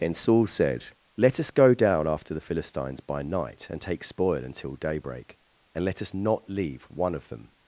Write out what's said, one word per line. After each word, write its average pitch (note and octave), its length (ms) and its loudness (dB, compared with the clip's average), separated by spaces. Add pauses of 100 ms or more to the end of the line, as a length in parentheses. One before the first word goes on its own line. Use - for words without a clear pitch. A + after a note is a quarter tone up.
And E2 160 -2
Saul A2+ 300 6
said, C2+ 380 0 (300)
"Let B2 240 4
us D#3 120 0
go C3 240 8
down F#2+ 320 4
after D#2 260 -4
the D#2 80 -4
Philistines C2+ 600 -6
by C#2+ 200 -6
night D2 480 -6
and D#2+ 100 -8
take F2+ 240 -6
spoil F2 400 0
until C2+ 320 -10
daybreak, C2+ 640 -8 (380)
and E2+ 100 -2
let F#2+ 160 -4
us G#2 140 -8
not G#2 360 0
leave F2 360 -6
one F2 280 -4
of C#2+ 140 -10
them." A1+ 240 -16 (160)